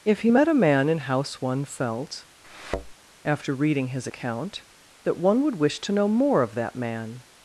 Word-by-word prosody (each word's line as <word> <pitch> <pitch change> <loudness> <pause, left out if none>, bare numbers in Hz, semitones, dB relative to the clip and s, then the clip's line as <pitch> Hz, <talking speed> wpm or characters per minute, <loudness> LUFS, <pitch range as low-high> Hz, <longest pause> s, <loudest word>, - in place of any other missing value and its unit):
If 215 0 +2
he 230 - +5
met 265 +6 +7
a 330 - +4
man 145 - +5
in 165 +1 +2
house 135 0 -3
one 130 +2 -2
felt, 130 0 -6 1.0
after 150 0 -1
reading 140 -2 0
his 130 -2 -7
account, 115 -2 -7 0.4
that - - 0
one 195 - +4
would 300 -3 +1
wish 150 -3 +1
to 205 - -4
know 205 0 +3
more 255 - +4
of 110 -4 -3
that 115 +2 -4
man. 115 0 -7
145 Hz, 185 wpm, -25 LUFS, 130-205 Hz, 1.0 s, met